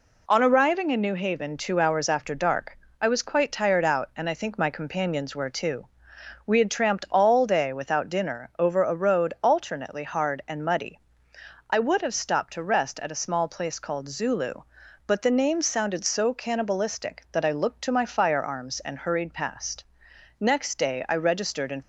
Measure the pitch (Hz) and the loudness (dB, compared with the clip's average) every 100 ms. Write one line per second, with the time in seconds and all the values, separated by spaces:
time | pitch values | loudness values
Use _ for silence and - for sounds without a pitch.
0 | _ _ - 214 254 262 277 349 349 240 | _ _ 2 4 6 6 6 2 0 0
1 | 202 185 196 175 147 147 - 175 160 156 | 0 0 -2 -4 -4 -6 -2 2 4 2
2 | 147 151 - 147 175 127 - - - _ | 0 -2 -2 -2 0 0 -4 -20 -20 _
3 | 220 240 - 294 285 - 208 185 165 139 | 0 0 0 0 0 0 2 4 4 0
4 | - - 165 160 214 202 156 - 151 185 | -2 -6 -6 -4 -6 -2 -2 -2 -6 -2
5 | 185 151 139 147 135 - 170 123 - _ | -2 -2 -4 -6 -6 -4 -4 -4 -10 _
6 | - - - - - 226 208 - 220 196 | -20 -20 -18 -12 2 2 2 2 0 0
7 | - 190 208 240 247 175 135 135 139 151 | 0 4 6 6 4 2 2 -4 -2 -2
8 | 156 - 170 120 127 - 175 180 147 170 | 0 -2 -2 -6 -10 0 2 4 2 2
9 | 196 185 170 - 233 311 - 151 131 147 | 2 2 0 2 2 2 0 -8 -8 -10
10 | 147 165 151 139 - 151 156 175 - - | -6 -2 -2 -2 -6 -6 0 -2 -2 -14
11 | _ _ _ - - - - 220 233 381 | _ _ _ -20 -20 -20 0 0 2 0
12 | 311 - - 160 - - 165 208 135 - | 0 -4 0 0 0 -8 0 0 0 -6
13 | - 151 - 170 165 - 170 - - 143 | -8 -6 -2 0 -2 -4 -6 -6 -6 -6
14 | 139 139 233 220 127 - - - - - | -6 -4 -2 0 -2 -6 -16 -20 -20 -18
15 | - 208 247 247 269 330 - 233 214 180 | -2 2 4 4 2 0 0 -2 -2 -2
16 | - - 220 247 233 233 214 190 214 - | -2 0 0 -2 -4 -2 0 0 -2 -4
17 | - - _ 170 156 147 208 - - 247 | -10 -12 _ -2 0 0 -2 -2 -2 0
18 | 240 - 180 147 - 135 127 - - 139 | 0 2 2 2 -2 -6 -8 -10 -10 -8
19 | 175 170 170 - 147 - - - _ _ | -2 -2 -2 -4 -6 -6 -10 -10 _ _
20 | - - - _ 208 285 - - 139 127 | -20 -20 -20 _ 2 2 -2 -2 -2 -2
21 | - 165 165 180 - - 135 139 | -2 0 2 0 -2 -4 -4 -4